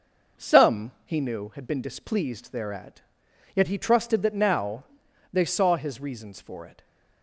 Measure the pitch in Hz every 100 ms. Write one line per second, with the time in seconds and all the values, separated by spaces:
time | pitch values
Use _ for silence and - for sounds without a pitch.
0 | _ _ _ _ - - 208 104 113 _
1 | _ 160 131 113 104 - 127 143 127 -
2 | - 214 139 113 - 120 107 98 98 -
3 | _ _ _ _ _ - 175 190 - 233
4 | - 214 208 202 208 147 104 117 - _
5 | _ _ _ 180 170 - 185 170 143 120
6 | 143 117 107 95 - 92 85 - _ _
7 | _ _